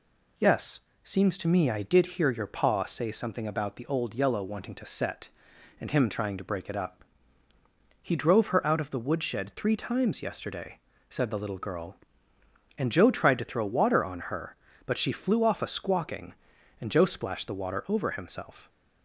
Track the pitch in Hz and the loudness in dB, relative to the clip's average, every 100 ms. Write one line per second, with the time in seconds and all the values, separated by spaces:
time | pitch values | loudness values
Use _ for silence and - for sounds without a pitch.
0 | _ _ _ _ 202 135 - - _ _ | _ _ _ _ 4 4 0 -10 _ _
1 | - 190 196 - 165 180 143 107 101 180 | -2 2 2 2 2 4 4 0 4 4
2 | 170 - 147 117 104 - 135 104 92 - | 4 0 0 0 -6 2 2 2 0 -2
3 | 117 - 117 107 107 104 101 - - 135 | -4 -4 -6 -4 -4 -4 -4 -6 -4 -2
4 | 120 113 139 113 95 101 95 101 107 - | -2 0 0 0 -4 -6 -8 -10 -8 -2
5 | 110 - - _ _ - - - - 151 | -4 -4 -16 _ _ -20 -20 -12 0 2
6 | 117 - 107 95 95 98 - 98 92 _ | 2 0 -4 -4 -4 -6 -4 -4 -4 _
7 | - _ _ _ _ _ _ _ _ _ | -20 _ _ _ _ _ _ _ _ _
8 | - 165 156 202 214 185 151 160 147 123 | -4 0 4 4 4 2 2 -2 -2 -4
9 | 120 165 - 110 98 - 220 220 - 247 | -2 -2 0 -4 -6 -2 0 0 0 0
10 | 240 - 98 - 104 92 - - _ _ | 0 0 -6 -6 -8 -8 -10 -14 _ _
11 | _ - 120 107 101 92 104 87 85 - | _ -2 -2 -2 -4 -6 -6 -6 -8 -12
12 | _ _ _ _ _ _ _ - 127 151 | _ _ _ _ _ _ _ -4 0 6
13 | 233 - 151 123 117 123 104 120 226 190 | 6 6 2 2 -2 -2 -2 2 4 4
14 | 92 90 - 92 - - _ _ - 123 | 2 -6 -6 -8 -8 -16 _ _ -6 -2
15 | - - - 226 226 180 - - - 180 | -2 -2 0 2 2 2 -2 -2 0 -2
16 | 156 90 87 - _ _ _ _ 113 151 | -2 -10 -10 -18 _ _ _ _ 0 4
17 | 185 - 98 90 - 95 92 95 - 214 | 4 2 -4 -4 -6 -4 -4 -4 -2 -2
18 | 98 - 90 - - - - _ _ _ | -2 -4 -8 -8 -10 -18 -20 _ _ _